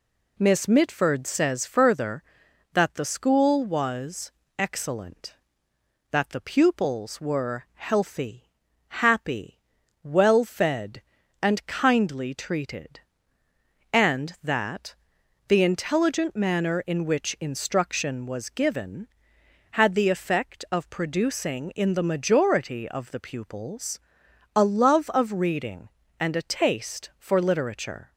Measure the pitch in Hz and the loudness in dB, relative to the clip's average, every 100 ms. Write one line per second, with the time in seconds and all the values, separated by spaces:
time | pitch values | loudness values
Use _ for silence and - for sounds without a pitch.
0 | _ _ _ _ 196 190 - 240 330 - | _ _ _ _ 2 4 4 4 4 2
1 | 170 143 131 - 147 127 - - 262 151 | 0 0 -4 -2 0 0 -2 4 4 4
2 | 110 123 _ _ _ _ _ 170 170 - | -4 -6 _ _ _ _ _ 0 0 0
3 | 147 - 269 269 277 285 233 160 135 127 | -6 -2 2 4 4 2 0 -2 -2 -4
4 | 139 180 - _ _ - 196 - - 117 | -8 -12 -16 _ _ -6 -6 -4 -8 -8
5 | 90 - - _ _ _ _ _ _ _ | -10 -16 -20 _ _ _ _ _ _ _
6 | _ 147 139 131 - - 339 - 160 120 | _ -2 -2 -8 -2 4 4 4 -2 -2
7 | 104 - 147 143 123 120 - _ - 214 | -8 -8 -2 -2 -2 -6 -10 _ -2 0
8 | 196 - 123 120 _ _ _ _ _ - | 0 -6 -8 -10 _ _ _ _ _ 0
9 | 233 226 - 117 - _ _ _ _ _ | 0 0 -2 -8 -10 _ _ _ _ _
10 | 147 156 208 220 240 - 165 131 104 - | 0 4 6 6 2 0 0 0 -8 -14
11 | _ _ _ _ 202 208 - - 262 240 | _ _ _ _ 0 0 -4 0 4 4
12 | 196 135 127 135 - 165 139 104 73 - | 2 -2 -8 -8 -6 -4 -4 -12 -14 -20
13 | _ _ _ _ _ _ _ _ _ 226 | _ _ _ _ _ _ _ _ _ 2
14 | 196 131 151 - 147 135 107 131 - _ | 2 0 -6 -8 -4 -2 -2 -8 -14 _
15 | _ _ _ _ _ 202 180 180 - 311 | _ _ _ _ _ 4 4 0 0 2
16 | 330 320 330 214 196 175 170 170 175 170 | 2 0 -4 -2 0 0 0 -2 -2 -4
17 | 160 151 - - 156 135 - 190 175 - | 0 -2 -2 -8 -8 -6 0 0 0 -4
18 | 147 127 123 127 - - 294 165 92 113 | -4 -6 -6 -8 -8 -2 -2 -2 -8 -12
19 | 220 _ _ _ _ _ _ - 220 185 | -14 _ _ _ _ _ _ 2 2 4
20 | 196 185 - 185 254 - - 180 - - | 2 0 0 -2 -2 -14 -4 -4 -4 -8
21 | 165 160 254 - 175 127 151 - 196 185 | -4 0 -2 -2 -6 -6 -8 -2 0 2
22 | 170 156 131 233 392 220 - 120 113 135 | 0 -2 4 4 4 0 -2 -10 -8 -8
23 | 127 123 - 123 107 104 117 226 - - | -8 -12 -10 -12 -10 -12 -12 -10 -10 -12
24 | _ _ _ _ _ 214 202 202 254 311 | _ _ _ _ _ 2 2 4 4 4
25 | 302 262 226 196 180 160 120 90 113 _ | 2 -2 -2 -2 -2 -2 -6 -12 -18 _
26 | _ _ 165 160 - - 311 117 - - | _ _ -4 -4 -6 0 0 0 -8 -14
27 | - _ - 190 180 165 123 104 - 87 | -16 _ 0 2 2 0 -2 -8 -10 -12
28 | - | -14